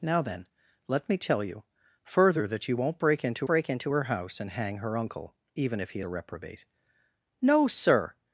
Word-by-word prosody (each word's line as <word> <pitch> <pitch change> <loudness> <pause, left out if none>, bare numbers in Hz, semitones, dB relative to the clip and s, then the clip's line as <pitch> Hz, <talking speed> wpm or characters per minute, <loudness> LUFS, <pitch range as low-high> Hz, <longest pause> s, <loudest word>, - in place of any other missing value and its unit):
Now, 170 0 +1
then, 90 - -8 0.4
let 140 +2 -2
me 200 - +1
tell 105 - 0
you, 100 +2 -10 0.4
further, 185 - +4
that 110 0 -4
you 125 - 0
won't 135 +7 -2
break 150 -3 +2
into 125 +2 -2
break 160 +2 +2
into 135 +2 -3
her 145 -1 +1
house 110 -7 -2
and 100 -2 -7
hang 100 -1 -5
her 110 +1 -4
uncle, 115 -1 -7 0.2
even 130 -6 -2
if 95 - -6
he 100 - -8
a 90 - -7
reprobate. 90 -1 -11 0.8
No, 290 +2 +6
sir! - - +4
130 Hz, 195 wpm, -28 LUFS, 105-160 Hz, 0.8 s, No